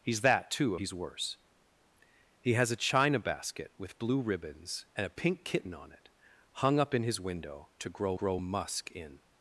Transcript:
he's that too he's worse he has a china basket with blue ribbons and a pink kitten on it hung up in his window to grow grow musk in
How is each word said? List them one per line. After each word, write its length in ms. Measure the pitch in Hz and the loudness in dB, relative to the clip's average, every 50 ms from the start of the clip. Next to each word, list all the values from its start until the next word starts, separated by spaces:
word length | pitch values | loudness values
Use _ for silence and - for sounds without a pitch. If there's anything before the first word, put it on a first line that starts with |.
he's 200 | _ 123 117 107 | _ -2 -2 4
that 300 | 110 135 120 98 - - | 6 6 6 4 2 -4
too 240 | - - 151 120 92 | -2 0 2 2 2
he's 160 | 85 101 92 95 | 0 -4 -6 -6
worse 440 | 87 90 69 67 - - - - _ _ _ _ _ _ _ _ _ _ _ _ _ - _ _ _ _ _ _ _ | -8 -8 -8 -8 -8 -8 -8 -8 _ _ _ _ _ _ _ _ _ _ _ _ _ -20 _ _ _ _ _ _ _
he 120 | _ 123 113 | _ 2 4
has 180 | 120 127 113 | 4 4 2
a 40 | 117 | 0
china 440 | - - - - 131 139 147 143 117 | -2 -2 2 4 6 6 6 4 2
basket 520 | 95 90 78 71 - - - - 80 - _ | 0 -2 -4 -4 -6 -10 -10 -10 -12 -12 _
with 220 | - 98 90 - _ | -12 -12 -12 -8 _
blue 200 | 117 113 131 139 | 0 0 0 0
ribbons 640 | 123 110 95 87 82 78 71 76 85 87 - - - _ _ | 2 0 -2 -2 -2 -10 -12 -12 -12 -10 -10 -10 -12 _ _
and 100 | - 101 | -4 -4
a 40 | 90 | -4
pink 360 | _ - - 170 190 180 - | _ -2 -2 -2 -2 -2 -4
kitten 280 | - - - - 92 87 | -4 -4 -4 -4 -4 -12
on 180 | - - 71 | -12 -14 -18
it 180 | - - _ - _ _ - - - - _ _ _ | -20 -20 _ -20 _ _ -20 -20 -20 -20 _ _ _
hung 260 | - - 135 143 147 | 2 4 4 6 4
up 140 | 143 - - | 4 2 2
in 100 | 120 113 | 0 2
his 160 | 120 110 98 | 0 -2 -2
window 520 | 90 92 90 85 76 76 71 71 78 _ _ _ | -4 -6 -6 -6 -8 -10 -12 -14 -16 _ _ _
to 100 | - 95 | -12 -10
grow 280 | 87 - 101 95 | -4 -2 0 0
grow 280 | 92 92 101 95 92 90 | 0 0 0 0 2 0
musk 520 | 90 90 95 98 - - - - - - | 0 0 -2 -2 -2 -2 -6 -6 -8 -8
in 300 | - 90 82 73 67 67 _ _ _ _ | -12 -12 -12 -12 -16 -20 _ _ _ _